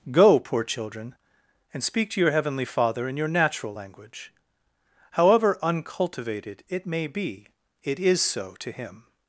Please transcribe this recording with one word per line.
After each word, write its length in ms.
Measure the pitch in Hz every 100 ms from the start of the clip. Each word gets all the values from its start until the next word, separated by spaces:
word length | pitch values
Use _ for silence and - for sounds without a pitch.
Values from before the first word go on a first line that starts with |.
| -
Go, 300 | 127 202 143
poor 240 | - 123
children, 520 | 113 - 107 110 117 _ _ _ _ _ _
and 100 | 139
speak 260 | - 226 214
to 100 | 202
your 100 | 170
Heavenly 340 | 156 147 135
Father 420 | 123 - 117 117 127
in 100 | 139
your 100 | 156
natural 480 | 170 156 - 110
language: 580 | 104 98 95 110 - - _ _ _ _ _ _ _ _
however 460 | - 180 226 214 185
uncultivated 1000 | 165 170 - - 180 - 117 104 104 101 _
it 160 | 180 180
may 200 | 165 156
be, 420 | 202 175 98 104 _ _ _
it 160 | 147 139
is 220 | 185 185
so 320 | - - 95 90
to 120 | -
Him. 320 | - 110 104 _ _